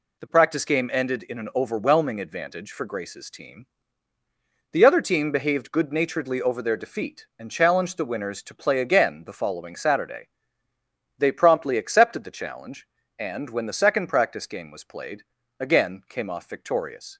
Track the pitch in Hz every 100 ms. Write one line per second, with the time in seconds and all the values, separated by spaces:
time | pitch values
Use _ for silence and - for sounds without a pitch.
0 | _ _ - 165 160 143 - 139 123 131
1 | 127 127 117 120 110 - 123 113 117 156
2 | 147 107 90 90 73 85 104 - 113 98
3 | 85 71 - - 65 73 127 _ _ _
4 | _ _ _ _ _ _ _ 160 233 330
5 | 302 165 151 139 143 143 - 160 147 151
6 | 165 - 131 127 127 120 117 110 107 -
7 | 151 - - _ 113 - 165 185 180 -
8 | 135 113 101 101 - - - 135 127 190
9 | 110 76 - - 107 87 85 87 156 135
10 | 85 57 - _ _ _ _ _ _ _
11 | _ _ 139 135 170 160 143 117 - 208
12 | 233 143 98 - 80 64 80 - _ _
13 | _ - 104 98 139 117 113 - 202 208
14 | 175 131 117 107 - 98 80 78 - -
15 | 65 104 _ _ _ _ 135 151 95 95
16 | _ - 101 87 - 98 - 123 78 53
17 | -